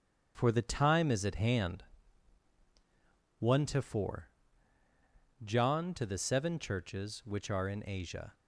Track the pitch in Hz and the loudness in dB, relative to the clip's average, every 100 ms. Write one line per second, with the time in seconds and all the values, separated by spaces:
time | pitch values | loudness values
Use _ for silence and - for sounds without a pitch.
0 | _ _ _ - 123 113 - - 143 165 | _ _ _ 2 4 4 0 2 4 4
1 | 160 110 101 90 110 123 90 90 - - | 4 2 0 0 2 2 0 -4 -12 -20
2 | _ _ _ _ _ _ _ _ _ _ | _ _ _ _ _ _ _ _ _ _
3 | _ _ _ _ 113 135 147 139 - 110 | _ _ _ _ 2 2 2 -2 -2 -2
4 | 95 - - _ _ _ _ _ _ _ | -2 -6 -14 _ _ _ _ _ _ _
5 | _ - _ _ 107 117 123 156 175 175 | _ -20 _ _ -2 2 2 0 -2 -4
6 | 101 95 - 131 165 165 - 98 - 98 | -4 -4 0 0 0 -2 -2 -4 -2 -6
7 | 104 - 104 104 - 98 95 101 - 98 | -6 -8 -4 -4 0 0 0 -2 -4 -6
8 | 87 - 85 _ | -6 -8 -10 _